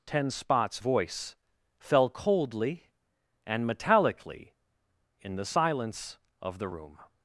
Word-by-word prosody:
Ten 145 -3 -1
Spot's 130 - 0
voice - - -1 0.4
fell 130 -3 +4
coldly 150 - -1 0.6
and 110 +2 -2
metallically 115 -2 +2 0.7
in 95 -1 -10
the 100 +1 -5
silence 120 - -1 0.2
of 95 0 -8
the 100 - -5
room. 80 -5 -12
115 Hz, 110 wpm, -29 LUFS, 100-145 Hz, 0.7 s, fell